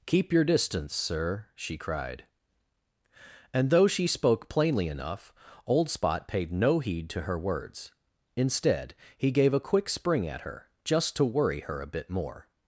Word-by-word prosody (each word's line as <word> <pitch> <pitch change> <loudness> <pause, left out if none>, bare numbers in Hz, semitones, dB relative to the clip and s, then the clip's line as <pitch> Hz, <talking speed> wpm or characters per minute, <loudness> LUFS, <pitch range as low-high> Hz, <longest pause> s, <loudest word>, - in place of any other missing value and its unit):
"Keep 180 +2 +1
your 165 -1 +6
distance, 95 - +1
sir!" 85 +7 -2
she - - -7
cried. - - -7 1.3
And 130 +1 +2
though 175 +4 +7
she 185 -2 +1
spoke 115 -8 +2
plainly 155 - +1
enough, 70 -3 -9 0.3
old 160 0 +2
Spot - - -1
paid 90 -5 -4
no 130 - +3
heed 85 - -5
to - - -5
her 90 -2 -4
words. 95 0 -6 0.5
Instead, 130 +1 +1 0.2
he 135 - +1
gave 140 0 +4
a 140 - +2
quick 200 0 0
spring 165 - +1
at 65 -5 -9
her, - - -12 0.2
just 160 +1 +1
to 145 - +4
worry 125 - 0
her 75 -3 -7
a 70 - -9
bit - - -9
more. - - -7
130 Hz, 165 wpm, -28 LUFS, -, 1.3 s, though